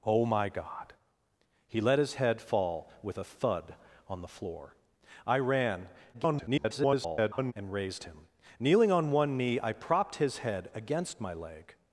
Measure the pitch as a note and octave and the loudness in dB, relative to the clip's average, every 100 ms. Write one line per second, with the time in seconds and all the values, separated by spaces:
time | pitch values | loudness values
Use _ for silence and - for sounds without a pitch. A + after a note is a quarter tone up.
0 | A2 A2 A#2 G#2+ G2+ F#2 D#2+ - - - | 4 2 4 2 0 -4 -8 -12 -14 -20
1 | _ _ _ _ _ _ _ A2+ A2 C#3 | _ _ _ _ _ _ _ 0 2 2
2 | C#3+ - B2 A#2 - G#2+ F2+ E2 - - | 2 0 0 0 0 0 0 -4 -10 -10
3 | G#2 F#2+ F#2 - B2+ F2+ D#2+ D#2 - - | -8 -8 -10 -2 0 0 -4 -20 -20 -20
4 | - F#2 F2 - F#2+ E2 C#2+ _ _ _ | -12 -10 -10 -10 -10 -10 -14 _ _ _
5 | - - - C3 B2+ C3+ A#2+ F#2 F2+ - | -20 -10 0 0 2 2 2 -2 -8 -20
6 | - A#2+ E3 D3 - C#3+ A2 - C#3 C#3 | -20 -2 0 0 0 0 0 2 2 2
7 | E2 E2 G#2+ A#2+ C3 G#2+ G2 G2 F#2+ F2+ | 0 0 0 0 -4 -6 -6 -4 -4 -6
8 | - D#2 E2 _ - - C3 G3 A3 F3+ | -14 -18 -20 _ -20 -2 4 6 6 4
9 | D3+ C#3+ D3 C3 B2 A#2+ A2 A2 - E3+ | 4 2 2 2 0 0 -2 -6 0 0
10 | - - D3 - A#2+ G2 F2 A2 A2 D#3 | 0 0 0 0 -4 -4 -6 -12 -4 -4
11 | F3+ - G2+ E2 E2 D#2+ E2 - _ | -4 -8 -8 -8 -12 -14 -20 -20 _